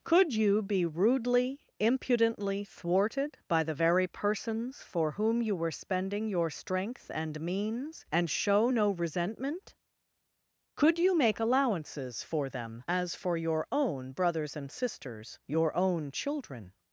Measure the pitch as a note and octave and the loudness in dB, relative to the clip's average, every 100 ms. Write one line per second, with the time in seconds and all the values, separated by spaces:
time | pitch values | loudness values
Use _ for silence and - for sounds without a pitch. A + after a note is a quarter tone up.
0 | - E4+ F4 A3 G#3+ G3+ G3 G3 E3+ D#3 | 4 4 4 2 2 2 2 0 0 2
1 | G#3 C4 A#3+ B3 B3+ C#4 _ _ G#3+ C4 | 2 2 2 2 0 -6 _ _ 0 0
2 | - A#3+ A3+ - G3+ G3 G3+ - E3+ F#3 | 2 4 4 2 -2 -2 -6 -8 2 2
3 | G#3 - D4 - _ E3 D#3 C#3+ E3 F3+ | 2 0 -4 -6 _ 0 0 2 4 4
4 | F#3 - G3+ G#3 - A3 A#3+ - - F3 | 0 -2 -2 0 -4 -4 -6 -10 -6 -2
5 | D#3 F3 A3 A#3 A3 F#3 E3 - - F#3 | 0 0 0 0 0 0 -2 -4 -4 -2
6 | F#3+ G3+ A3 F#3 E3 - - F#3 G3+ B3+ | -2 -2 -2 0 0 -4 -4 -2 -2 -8
7 | - - D#3+ D3 E3 F#3+ G#3+ A#3 D4 - | -8 -6 -4 -4 -2 -2 -2 -4 -6 -12
8 | - E3+ E3+ - - G3+ A#3 A#3+ G#3 F3 | -2 0 0 -2 2 4 4 2 2 0
9 | E3+ F3+ F3 A3+ C4+ F4 - _ _ _ | -2 0 -4 -2 -4 -4 -10 _ _ _
10 | _ _ _ _ _ _ _ - D4+ E4+ | _ _ _ _ _ _ _ 2 2 4
11 | F4+ F4 A#3+ G#3 A3+ C4 C4+ F3+ D3+ - | 2 4 2 2 2 2 2 0 -4 -6
12 | B2+ A#2+ - D#3 C3+ B2+ A#2 A2+ - F3+ | -6 -8 -4 -2 -2 -4 -6 -8 -2 -2
13 | F3+ - F#3 E3+ E3 D#3+ - C#4+ B3+ C#3 | -2 -4 -2 -2 0 -2 0 0 0 -2
14 | C3 C3+ F3 D#3+ D3+ D3 C#3 - B3 - | -6 0 0 0 -4 -6 -8 -4 -4 -4
15 | C3 A2 A2+ - - D#3+ D#3+ - F#3+ E3+ | -10 -10 -12 -16 -2 0 2 2 0 0
16 | D3 - C#4 D4+ - A#2+ F#2 _ _ | -4 -6 -4 -6 -8 -12 -12 _ _